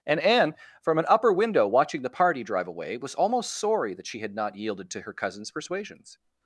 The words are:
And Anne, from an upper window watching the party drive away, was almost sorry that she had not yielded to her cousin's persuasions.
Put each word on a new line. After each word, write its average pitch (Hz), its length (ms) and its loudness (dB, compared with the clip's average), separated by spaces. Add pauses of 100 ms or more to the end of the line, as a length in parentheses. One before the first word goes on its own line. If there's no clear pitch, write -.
And 156 140 0
Anne, 175 360 4 (260)
from 160 160 2
an 151 100 2
upper 226 240 6
window 185 360 4
watching 135 340 4
the 127 80 -6
party 160 340 2
drive 95 240 -2
away, 85 300 -8
was 135 180 -10
almost 220 380 0
sorry 196 400 -2
that 90 140 -12
she 117 120 -12
had 104 140 -8
not 104 220 -4
yielded 98 360 -6
to 104 100 -8
her 98 120 -14
cousin's 101 380 -8
persuasions. - 680 -10 (280)